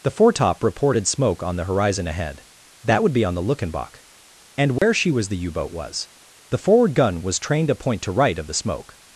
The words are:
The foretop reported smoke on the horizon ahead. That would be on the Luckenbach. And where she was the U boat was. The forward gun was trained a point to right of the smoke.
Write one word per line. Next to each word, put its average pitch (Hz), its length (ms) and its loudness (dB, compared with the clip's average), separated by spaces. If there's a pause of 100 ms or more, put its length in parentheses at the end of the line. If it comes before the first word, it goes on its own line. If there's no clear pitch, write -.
The 135 80 0
foretop 180 520 4
reported 113 420 0
smoke 104 380 0
on 90 140 -4
the 87 80 -4
horizon 95 420 0
ahead. 78 360 -6 (400)
That 185 200 2
would 202 100 2
be 117 120 2
on 90 100 0
the 87 80 -4
Luckenbach. 87 600 -6 (540)
And 143 160 2
where 202 220 2
she - 160 0
was 113 180 0
the 101 80 -4
U 87 160 -4
boat 78 200 -4
was. 78 360 -10 (420)
The 127 80 -2
forward 214 360 4
gun 98 260 2
was 92 180 -4
trained 151 300 0
a 123 60 2
point 113 280 -4
to 98 100 -4
right 101 260 2
of 76 100 -10
the 76 60 -10
smoke. - 460 -6 (160)